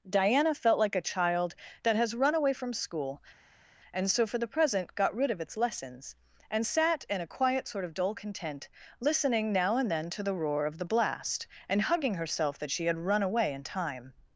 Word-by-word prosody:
Diana 240 +11 +4
felt 230 -6 +4
like 210 -2 +2
a 185 - -1
child 175 -1 +1 0.3
that 225 -1 +4
has 230 0 +1
run 275 +5 +4
away 290 -4 +3
from 250 -2 -6
school, 145 - -4 0.7
and 185 +1 0
so 230 +3 +4
for 235 +2 -3
the 235 -2 -2
present 265 - +1
got 195 -1 +2
rid 265 +3 +1
of 205 -7 -2
its 165 +4 -7
lessons; 135 - -4 0.3
and 220 +1 0
sat 320 +5 +2
in 200 -3 -1
a 170 - -5
quiet 260 +6 0
sort 200 -5 -5
of 170 -3 -7
dull 190 +3 0
content, 170 -10 -8 0.3
listening 265 -7 +2
now 195 +4 +3
and 255 -7 +1
then 160 0 -1
to 205 - -5
the 195 -1 -1
roar 150 -2 0
of 150 +1 -4
the 180 -2 -6
blast, 230 +1 0 0.2
and 205 +2 +3
hugging 300 - +1
herself 160 -3 -2
that 150 -2 -6
she 165 +3 -1
had 165 -1 +1
run 200 +4 +2
away 205 -3 +1
in 135 +1 -9
time. 130 -9 -5
200 Hz, 210 wpm, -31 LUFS, 170-235 Hz, 0.7 s, Diana